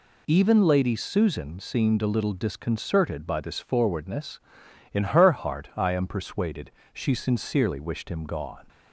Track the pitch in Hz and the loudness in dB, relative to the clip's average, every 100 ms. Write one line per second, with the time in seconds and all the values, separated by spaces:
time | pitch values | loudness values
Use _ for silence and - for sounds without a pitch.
0 | _ _ - 165 196 220 185 143 127 113 | _ _ 0 2 6 6 6 4 4 0
1 | - 202 220 110 71 87 - 120 110 110 | 0 2 2 0 -8 -10 -4 2 4 4
2 | 104 107 104 95 107 - - 110 - 196 | 2 0 0 -2 -4 -4 -4 -4 0 0
3 | 175 76 80 78 80 - - 123 113 82 | 2 -4 -4 -4 -4 -10 -4 0 0 -2
4 | 87 117 - - _ - - - _ 101 | -4 -8 -8 -18 _ -20 -20 -20 _ -4
5 | 101 151 185 127 80 69 - - 92 90 | 0 6 6 4 -6 -8 -10 -2 0 0
6 | 92 - - - 87 76 71 _ _ - | -2 -6 -6 -4 -4 -4 -12 _ _ -6
7 | - 127 - 120 - 147 110 69 76 - | -4 -2 0 -2 0 0 0 -2 -6 -6
8 | - 82 78 80 71 55 - _ _ | -6 -6 -4 -6 -8 -12 -20 _ _